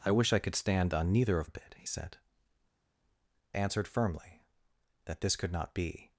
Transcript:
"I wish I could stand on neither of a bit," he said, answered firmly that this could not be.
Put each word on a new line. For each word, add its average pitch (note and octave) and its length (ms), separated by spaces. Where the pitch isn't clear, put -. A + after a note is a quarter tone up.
"I G2 80
wish A2+ 220
I G#2 60
could - 160
stand F#2 380
on E2 180
neither G#2+ 280
of D#2 120
a - 40
bit," - 300
he - 100
said, - 320
answered G2+ 340
firmly F#2+ 540
that - 160
this G2 160
could F2 160
not D#2+ 200
be. - 340